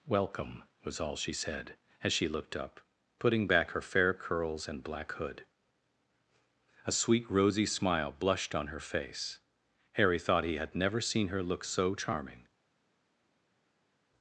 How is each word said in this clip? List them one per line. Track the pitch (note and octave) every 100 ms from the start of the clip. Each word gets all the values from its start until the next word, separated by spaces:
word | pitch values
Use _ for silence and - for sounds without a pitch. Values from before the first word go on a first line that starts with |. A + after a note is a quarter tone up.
| -
"Welcome," | G#2 F#2+ - C2 A#1+ - _
was | D2+ C2
all | D2+
she | C#2 -
said, | D#2 - D2 B1 - _ _
as | G2
she | - D#2+
looked | D2+ -
up, | D2+ C#2 - _ _ _ _
putting | A#2+ A2+
back | F#2+ F2 D#2+
her | E2+
fair | - F#2+ F#2
curls | F#2 - E2+ E2 D#2 -
and | C#2+
black | B1+ D2+ D#2
hood. | - D2+ - - _ _ _ _ _ _ _ _ _ _ _ _ - -
A |
sweet | - - A#2 A#2
rosy | F#2+ G2+ G2+ G2
smile | - F#2+ E2+ D2
blushed | C#2 F#2 G2 -
on | D#2+ D2
her | D2
face; | - E2 C2 - - - _ _ _ _ _
Harry | - G2 E2+
thought | - F2
he | E2 D2+
had | D#2
never | E2+ F#2+ A#2
seen | - A2+ G2
her | G2
look | F2 F2
so | - - F#2
charming. | G2+ - D#2 C2+ - - _ _ _ _ _ _ _ _ _ _ _ _ _ _ _ _ _